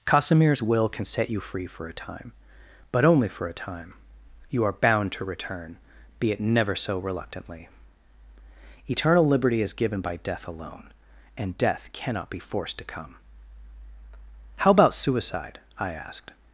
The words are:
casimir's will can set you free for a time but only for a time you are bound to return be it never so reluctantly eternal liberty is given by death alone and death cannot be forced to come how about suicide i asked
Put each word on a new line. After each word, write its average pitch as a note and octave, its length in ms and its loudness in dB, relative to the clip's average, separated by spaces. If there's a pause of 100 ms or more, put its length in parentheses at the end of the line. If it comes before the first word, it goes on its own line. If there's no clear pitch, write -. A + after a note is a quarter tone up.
casimir's D3+ 580 4
will A2+ 260 2
can - 160 -6
set - 240 -2
you G#2+ 100 -4
free F#2 280 -8
for E2 200 -12
a E2 60 -14
time - 400 -14 (580)
but B2 140 4
only D3 240 6
for - 180 -6
a E2+ 60 -10
time E2+ 400 -12 (560)
you A#2+ 140 0
are G2+ 100 2
bound G#2 400 4
to - 120 -8
return F2 520 -10 (420)
be A2+ 120 0
it G#2 100 -4
never G#2+ 340 2
so F#2+ 240 -4
reluctantly F2+ 720 -10 (1200)
eternal D#3+ 360 4
liberty B2 360 2
is G2 120 0
given G#2 280 -2
by F2 160 -4
death F2 300 -8
alone D#2+ 440 -14 (460)
and F#2+ 200 -6
death G#2+ 340 0
cannot G#2 380 -6
be F#2 100 -8
forced - 380 -6
to - 120 -14
come - 280 -14 (1400)
how - 140 4
about F#3+ 240 8
suicide - 680 -2 (180)
i F#2 140 -4
asked - 400 -12 (220)